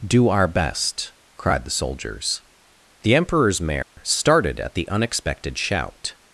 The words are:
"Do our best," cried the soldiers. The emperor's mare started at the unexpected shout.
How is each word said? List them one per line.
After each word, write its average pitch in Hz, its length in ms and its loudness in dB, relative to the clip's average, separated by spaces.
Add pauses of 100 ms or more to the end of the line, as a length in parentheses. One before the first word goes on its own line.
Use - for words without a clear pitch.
"Do 117 240 4
our 95 180 4
best," - 640 -4 (240)
cried 67 260 -2
the 60 140 -6
soldiers. - 640 -6 (600)
The 107 100 4
emperor's 147 480 2
mare 73 400 -4
started 107 560 2
at - 160 -6
the - 140 -4
unexpected 95 720 -4
shout. - 560 -6 (200)